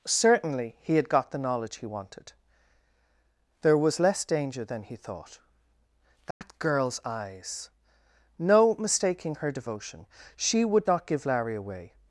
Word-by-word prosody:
Certainly, 150 - +3
he 160 - 0
had 155 - +2
got 130 - +2
the - - -6
knowledge 125 -5 -4
he - - -13
wanted. 105 -3 -12 1.3
There 155 -1 +6
was 155 +2 +1
less 190 +3 +3
danger 135 -7 -3
than 115 -2 -9
he - - -14
thought. - - -14 0.9
That - - -15
girl's 135 -5 0
eyes! 100 -5 -8 0.7
No 215 +5 +6
mistaking 185 -6 0
her 150 0 -4
devotion. 115 -6 -11 0.3
She 230 0 +2
would 215 -2 +2
not 175 -2 +2
give 150 -3 -3
Larry 115 -4 -1
away. 100 -4 -11
140 Hz, 140 wpm, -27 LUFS, 115-170 Hz, 1.3 s, There